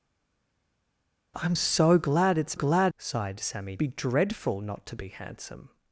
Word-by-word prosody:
"I'm 175 +1 -2
so 170 +1 +5
glad 170 +4 +2
it's 155 0 -3
glad!" 175 +5 +2
sighed 100 -4 -6
Sammy 100 -4 -6
Be 155 - 0
dreadful 135 - -2
not 100 -1 -10
to 115 - -11
be 95 -3 -11
handsome." - - -14
145 Hz, 130 wpm, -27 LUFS, 105-175 Hz, -, so